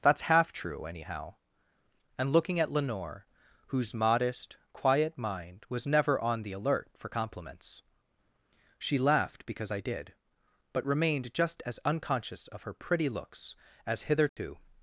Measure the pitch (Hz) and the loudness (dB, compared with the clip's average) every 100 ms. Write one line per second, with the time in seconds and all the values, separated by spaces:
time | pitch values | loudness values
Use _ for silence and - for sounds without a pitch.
0 | 156 139 - 165 165 - 87 71 78 85 | 6 4 6 4 4 -4 -8 -6 -8 -8
1 | 80 80 76 - _ _ _ _ _ _ | -8 -8 -8 -16 _ _ _ _ _ _
2 | _ - 139 156 - 175 156 147 139 104 | _ -4 4 4 4 -2 0 0 0 -4
3 | 82 - _ _ _ _ _ 131 117 113 | -6 -10 _ _ _ _ _ 0 0 2
4 | 113 120 123 120 - - _ - 131 139 | 4 4 2 -2 -12 -16 _ 0 2 4
5 | 156 - 110 95 87 92 - 123 139 151 | 2 -2 -4 -4 -10 -16 -6 -4 2 2
6 | 147 135 117 113 104 95 117 117 - _ | 4 2 2 -2 -4 -4 0 0 -2 _
7 | - 117 113 - 78 - - - _ _ | -6 -4 -4 -6 -12 -14 -14 -16 _ _
8 | _ _ _ _ _ _ _ _ - 139 | _ _ _ _ _ _ _ _ 0 2
9 | 135 147 90 - - 110 104 101 110 95 | 4 4 2 -6 -10 -4 -2 -2 -4 -6
10 | 76 _ _ _ _ _ _ 131 135 143 | -8 _ _ _ _ _ _ -4 0 2
11 | 165 147 120 - 170 - - - 139 160 | 2 0 -2 0 0 0 -6 -2 -2 -2
12 | - 127 - 104 - - - - - 170 | -2 -4 -2 -10 -10 -10 -10 -12 -2 2
13 | 147 107 - - - - - - - 117 | 2 -2 -8 -12 -12 -12 -20 -14 -6 -4
14 | - 151 147 - 82 76 - - | 0 2 2 0 -8 -8 -20 -20